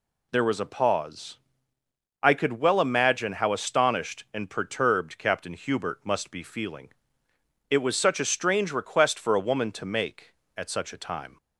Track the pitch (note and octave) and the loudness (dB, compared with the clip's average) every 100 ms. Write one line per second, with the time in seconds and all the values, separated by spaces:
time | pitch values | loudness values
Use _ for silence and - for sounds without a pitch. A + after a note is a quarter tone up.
0 | _ _ _ B2 A2+ G2+ F#2+ - B2+ F2+ | _ _ _ 0 2 0 -4 0 2 2
1 | D2+ D2+ - - _ _ _ _ _ _ | -2 -14 -18 -20 _ _ _ _ _ _
2 | _ _ C#3+ C#3+ D3 A#2 D#3 G3 C#3+ A#2+ | _ _ 2 4 0 2 2 4 2 4
3 | B2+ B2+ A2 F#2 G#2+ G2+ - C3 B2+ G#2 | 4 2 -2 0 0 0 0 2 4 2
4 | D#2 - - G#2+ G2 - F#2+ - C3 G2 | -4 -12 -12 -10 -6 -6 -6 0 2 2
5 | E2 - A2 F#2+ F2+ F2 - C3+ F#2 - | -2 -2 0 0 -2 -10 -4 -2 -2 -6
6 | G2+ G2+ - F2+ E2+ A#2 G#2 D2 C2+ _ | -4 -4 -4 -12 -12 -8 -8 -10 -18 _
7 | _ _ _ _ _ _ _ C#3+ B2+ - | _ _ _ _ _ _ _ 0 0 2
8 | F#3+ F3+ C3+ - F3 G3 F#3+ C3+ - E3 | 0 2 -4 -2 0 0 0 -4 -2 2
9 | D3 - A#2+ G#2 G2+ C3+ A2 - F#2+ A2 | 2 2 0 2 2 -2 -2 -6 -4 -4
10 | F2+ - - _ _ - F2+ G#2+ F2 - | -4 -8 -20 _ _ -12 -6 -6 -8 -12
11 | - E2 C2 - _ | -10 -10 -10 -20 _